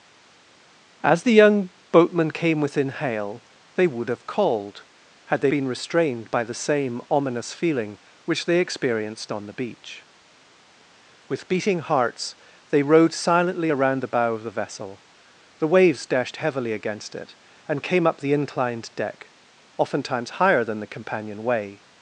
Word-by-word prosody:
As 155 +4 +4
the 245 - +4
young 210 -3 +8 0.2
boatmen 165 -2 +5
came 160 -1 0
within 145 -1 -1
hail 105 -2 -5 0.3
they 185 -1 +5
would 120 -7 -5
have 120 0 -5
called, 105 - -1 0.4
had - - 0
they 140 - +3
been 135 -1 0
restrained 125 - -1
by 120 -1 0
the 120 - -9
same 135 -3 -2
ominous 135 -6 -1
feeling 120 - -2 0.3
which 165 -2 -1
they 175 0 +3
experienced 110 -10 -3
on 105 -1 -8
the 105 - -14
beach. 120 -3 -10 1.2
With - - -7
beating 185 -1 0
hearts - - -1 0.3
they 145 -1 +4
rowed 160 +2 +6
silently 175 -2 +2
around 135 -2 +1
the 125 - -5
bow 120 -1 +1
of 110 0 -9
the 115 - -7
vessel. 100 -1 -9 0.6
The 160 - +1
waves 180 -6 +5
dashed 125 -1 -2
heavily 135 -7 -3
against 105 0 -7
it, - - -13 0.3
and 150 -3 -3
came 180 -2 +2
up 165 - +1
the 140 0 0
inclined 130 -5 -3
deck, - - -7 0.5
oftentimes 125 -5 -2
higher 185 -9 +4
than 110 -2 -6
the 105 - -8
companion 110 -1 -9
way. 105 -5 -2
135 Hz, 155 wpm, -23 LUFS, 115-165 Hz, 1.2 s, young